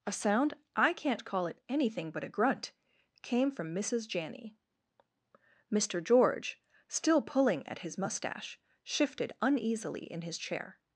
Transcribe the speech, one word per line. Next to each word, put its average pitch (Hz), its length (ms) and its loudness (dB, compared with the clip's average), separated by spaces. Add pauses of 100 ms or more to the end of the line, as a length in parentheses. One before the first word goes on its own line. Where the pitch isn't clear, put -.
A 208 40 -2
sound, 226 440 2 (200)
I 277 180 4
can't 262 320 -2
call 185 200 -2
it 160 240 -8
anything 220 400 0
but 151 140 -6
a 113 60 -8
grunt, - 420 0 (500)
came 254 300 0
from 165 220 -6
Missus 220 340 -2
Janney. - 480 -8 (1120)
Mister 208 320 0
George, - 580 4 (280)
still 311 340 2
pulling 247 460 2
at - 120 -8
his 170 200 -6
mustache, - 600 -6 (240)
shifted - 480 -2 (100)
uneasily 226 640 0
in 165 180 -8
his 165 140 -8
chair. - 420 -8 (160)